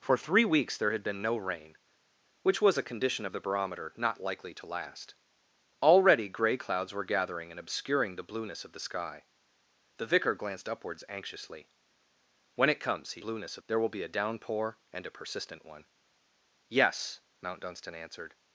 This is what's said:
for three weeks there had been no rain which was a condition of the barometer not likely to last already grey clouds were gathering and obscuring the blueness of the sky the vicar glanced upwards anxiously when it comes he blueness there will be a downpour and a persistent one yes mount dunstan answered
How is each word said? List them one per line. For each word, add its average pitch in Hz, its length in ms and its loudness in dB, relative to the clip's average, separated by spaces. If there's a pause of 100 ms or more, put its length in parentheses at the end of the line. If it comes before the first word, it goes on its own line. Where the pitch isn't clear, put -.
for 131 160 4
three 196 280 4
weeks 156 340 4
there 107 120 2
had 107 120 -2
been 101 180 -4
no 113 160 0
rain 82 400 -6 (680)
which 190 180 4
was 190 160 6
a 127 60 -2
condition 117 420 -2
of 95 80 -4
the 95 80 -4
barometer 92 560 -2
not 117 260 -2
likely 92 340 -6
to - 120 -12
last 82 480 -10 (680)
already 160 460 8
grey 113 300 2
clouds 95 360 -4
were 101 120 -4
gathering 92 440 -2
and 85 100 -12
obscuring 98 580 -2
the 87 100 -10
blueness 104 380 -8
of - 80 -18
the 82 60 -12
sky 82 440 -6 (760)
the 113 80 -4
vicar 139 300 2
glanced 98 320 -8
upwards 95 400 -6
anxiously 92 600 -10 (840)
when 131 140 6
it 147 120 0
comes 92 320 -2
he 87 80 -12
blueness 104 480 -6
there 113 120 2
will 113 100 2
be 104 140 -4
a 82 120 -8
downpour 110 600 -2 (160)
and 90 120 -8
a - 120 -10
persistent - 480 -10
one 78 200 -16 (840)
yes - 500 2 (220)
mount 90 180 -6
dunstan 90 340 -10
answered 82 420 -12 (180)